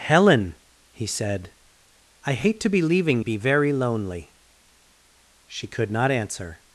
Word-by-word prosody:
"Helen," 150 - +5 0.4
he 110 - -8
said, 100 -3 -4 0.7
"I 140 - 0
hate 210 - 0
to 225 - +1
be 195 -3 +3
leaving 160 -6 +2
be 115 0 -3
very 145 +6 +2
lonely?" 105 - -4 1.1
She - - -9
could 110 -2 -4
not 120 +5 +1
answer. 95 -8 -5
120 Hz, 135 wpm, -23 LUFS, 105-150 Hz, 1.1 s, Helen